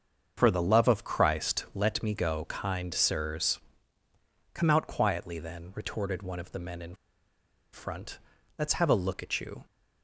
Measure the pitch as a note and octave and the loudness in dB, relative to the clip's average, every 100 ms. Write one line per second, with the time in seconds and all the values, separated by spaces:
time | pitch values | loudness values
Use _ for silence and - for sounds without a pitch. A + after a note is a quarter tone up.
0 | _ _ _ - A#2+ F2+ F2 A2 A#2 A2 | _ _ _ 4 4 4 4 6 6 2
1 | - - E2 D#2 - - - G2 G#2 - | 0 2 4 4 -4 -6 -8 -2 -2 0
2 | A2 G#2 E2+ D#2 D#2+ - G2+ F#2 F2+ - | -4 0 0 -2 -6 -6 -4 -4 -4 -2
3 | - D#2+ D#2 D#2 - - - _ _ _ | 0 0 -2 -2 -2 -4 -10 _ _ _
4 | _ _ _ _ _ - E3 D3+ - - | _ _ _ _ _ 0 4 4 2 0
5 | G#2+ F2 - E2+ E2 F2 F2 G#2+ - A2+ | 2 2 -4 -8 -6 -8 -10 -8 -6 -4
6 | G2 F#2 F#2+ F2+ F2 F#2 F2 F2 E2+ F2 | -2 -4 -4 -6 -6 -8 -6 -8 -10 -14
7 | _ _ _ _ _ _ _ - - E2+ | _ _ _ _ _ _ _ -10 -8 -8
8 | F#2+ - - _ _ - D3+ - E3 A2 | -10 -16 -20 _ _ -6 -4 2 4 4
9 | F#2 - - - - - - _ _ _ | 2 -2 -6 -6 -6 -12 -16 _ _ _